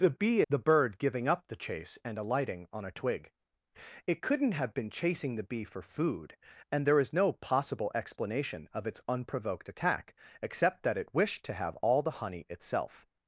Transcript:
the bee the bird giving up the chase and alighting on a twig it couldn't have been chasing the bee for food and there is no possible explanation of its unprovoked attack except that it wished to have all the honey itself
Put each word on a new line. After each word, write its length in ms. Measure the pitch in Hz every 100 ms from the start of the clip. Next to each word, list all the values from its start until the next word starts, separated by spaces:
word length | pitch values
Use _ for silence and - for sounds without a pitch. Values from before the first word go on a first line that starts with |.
the 80 | 175
bee 320 | 135 214 233 165
the 80 | 139
bird 400 | 127 156 127 98
giving 300 | 139 120 127
up 180 | 175 _
the 100 | 107
chase 420 | - 82 80 -
and 140 | 120 107
alighting 500 | 107 131 127 90 85
on 100 | 110
a 80 | 98
twig 400 | - 127 95 76 _ _ _ _ - - - -
it 140 | 165
couldn't 320 | - 277 269
have 220 | 156 123
been 160 | 127 110
chasing 460 | - 170 175 139 117
the 120 | 101
bee 160 | 120
for 160 | 104 95
food 560 | - - 165 92 78 - - - -
and 160 | 147 143
there 140 | 147
is 140 | 131
no 180 | 165 196
possible 580 | - - 131 139 110 104
explanation 760 | - - - 104 117 143 85 76
of 120 | 113 107
its 140 | - -
unprovoked 600 | 127 123 131 104 92 -
attack 440 | - 180 104 - _ - -
except 400 | 110 - 175 -
that 160 | 123 101
it 160 | -
wished 280 | 143 208 - -
to 80 |
have 220 | 95 87 80
all 260 | 113 131
the 180 | 151 -
honey 240 | 104 90 -
itself 560 | 87 - 110 60 - _ _